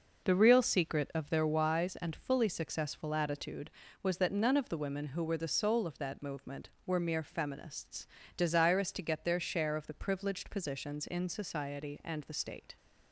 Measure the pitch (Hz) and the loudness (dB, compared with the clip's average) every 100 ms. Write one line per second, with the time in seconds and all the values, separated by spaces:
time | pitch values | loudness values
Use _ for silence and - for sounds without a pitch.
0 | _ _ - 185 226 247 240 185 165 156 | _ _ 2 8 10 8 6 0 2 0
1 | 147 160 143 160 156 156 156 160 180 - | 0 -2 0 2 2 2 2 2 -2 -4
2 | 170 - - 262 220 - 160 - 151 - | -6 -6 -2 2 2 0 -4 -2 -4 -4
3 | 156 156 147 147 - 147 151 - - - | -4 -2 -2 -4 -6 -8 -10 -14 -20 -4
4 | 190 175 175 202 226 277 - 156 143 143 | -4 0 0 2 2 2 0 -4 -2 -4
5 | 147 147 160 165 160 - 208 233 180 - | -4 -4 -2 -2 0 0 2 2 0 -4
6 | 139 - 143 139 - 139 - _ - 180 | -6 -4 -8 -8 -8 -10 -12 _ -2 0
7 | 170 160 151 - 147 139 - - - - | 2 -2 -2 -4 -4 -6 -10 -12 -12 -14
8 | - - - - 175 165 165 185 185 - | -14 -20 -18 -2 2 4 4 4 0 -4
9 | 160 156 175 175 - 170 156 151 - - | -4 -2 0 -2 0 0 0 -2 -4 -6
10 | - 190 196 185 - 202 165 135 147 147 | -2 -2 -2 -4 -6 -6 -4 -6 -6 -6
11 | - 175 180 - 196 156 143 143 143 143 | -4 -2 -2 -4 -6 -4 -4 -6 -8 -8
12 | - 156 151 147 - - - - _ _ | -6 -6 -6 -6 -6 -8 -16 -20 _ _
13 | _ | _